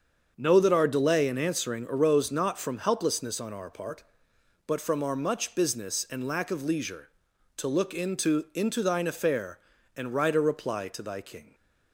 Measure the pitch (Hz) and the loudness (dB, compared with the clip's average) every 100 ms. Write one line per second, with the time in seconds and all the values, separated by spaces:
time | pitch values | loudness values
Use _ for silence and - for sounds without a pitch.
0 | _ _ _ - 147 190 185 175 156 135 | _ _ _ -4 6 8 8 6 4 4
1 | 143 165 139 127 165 175 123 117 120 135 | 4 4 2 0 -2 -2 -4 -6 -4 2
2 | 156 147 135 143 190 - - 120 196 226 | 4 4 2 -2 -2 -2 -8 -2 0 0
3 | 160 - 120 - 113 101 90 - 101 - | 0 -2 -6 -8 -8 -10 -12 -10 -10 -12
4 | _ _ _ _ _ _ - 151 - 147 | _ _ _ _ _ _ -4 -4 0 -2
5 | 139 135 156 233 - - 165 117 98 - | 0 -2 -2 -2 -4 0 0 -2 -6 -6
6 | - 131 127 160 180 175 139 165 113 85 | -6 -6 -4 -4 -4 -4 -2 -2 -4 -10
7 | - _ _ _ _ - 135 147 190 170 | -18 _ _ _ _ -8 -2 0 -2 -4
8 | 180 185 160 151 160 165 220 233 185 175 | -4 0 2 2 0 -2 -2 0 0 0
9 | 170 151 170 127 92 - _ _ _ - | -2 0 0 0 -4 -14 _ _ _ -10
10 | 127 131 156 156 151 147 127 107 95 - | -4 0 2 4 2 0 -4 -4 -6 -10
11 | 104 98 - 87 - _ _ _ _ | -10 -10 -12 -18 -20 _ _ _ _